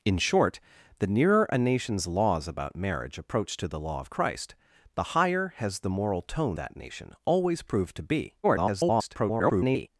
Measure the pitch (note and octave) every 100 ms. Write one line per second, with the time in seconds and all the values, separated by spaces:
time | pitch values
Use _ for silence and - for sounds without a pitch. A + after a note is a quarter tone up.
0 | - F#2 - F#3+ G2+ - _ - - -
1 | F#2+ G#2+ E3+ G#3+ A3 B2+ B2 B2+ - G2+
2 | F2 F2+ G#2+ E2 E2 - C#2+ D#2+ G2 D2
3 | C2+ - - A#2 G2+ - F2 D#2 D#2 D2
4 | C2 - E3+ - - - _ _ - -
5 | - D#3+ F3+ F#3 F#3+ - G#2+ F#2+ G2 F#2+
6 | G#2 F2+ - D#3+ C#3+ D#2+ C#2 - B1 -
7 | - - - F3+ F3+ E3+ - A2 F2+ -
8 | D#2 D3+ C2+ _ G#3 A2 F#2+ G2 F3 A2+
9 | - - G#2+ A2+ B2+ G#2+ B2+ C3 -